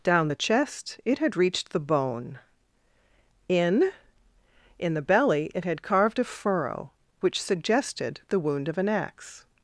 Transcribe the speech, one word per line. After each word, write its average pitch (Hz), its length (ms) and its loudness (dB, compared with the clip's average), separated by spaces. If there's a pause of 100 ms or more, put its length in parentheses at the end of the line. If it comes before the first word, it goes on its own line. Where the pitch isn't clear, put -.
Down 170 260 4
the 147 80 -2
chest - 680 -2
it 247 160 0
had 302 160 0
reached 180 380 0
the 180 60 -2
bone; 135 600 -2 (1080)
in 185 420 4 (840)
in 170 160 -2
the 156 80 -2
belly 175 520 2
it 180 120 -4
had 165 160 -2
carved 208 380 2
a 247 40 0
furrow 180 680 -4 (260)
which - 220 0
suggested 196 880 -2
the 202 100 0
wound 147 300 -2
of 156 80 -4
an 190 100 0
axe. - 560 -6 (200)